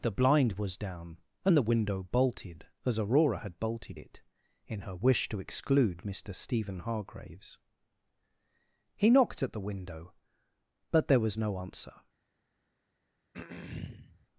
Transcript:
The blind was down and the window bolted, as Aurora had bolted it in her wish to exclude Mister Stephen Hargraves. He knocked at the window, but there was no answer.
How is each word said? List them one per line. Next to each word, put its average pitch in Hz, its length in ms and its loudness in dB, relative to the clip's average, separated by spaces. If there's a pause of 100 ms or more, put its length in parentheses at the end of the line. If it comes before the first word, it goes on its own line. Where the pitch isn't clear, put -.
The 117 100 -2
blind 127 420 4
was 95 240 -4
down 85 420 -8 (260)
and 160 100 8
the 120 140 4
window 104 320 2
bolted, 120 680 -2 (180)
as 117 120 0
Aurora 113 420 2
had 92 200 -10
bolted 113 400 -6
it - 240 -16 (460)
in 101 160 -6
her 92 140 -8
wish 123 340 2
to 101 100 -4
exclude 110 640 0
Mister 98 300 -4
Stephen 101 460 -4
Hargraves. 90 800 -10 (1400)
He 220 140 4
knocked 262 320 4
at 131 120 -4
the 110 60 -6
window, 90 540 -8 (760)
but 160 160 4
there 131 120 6
was 107 180 0
no 107 200 -2
answer. - 460 -8 (2250)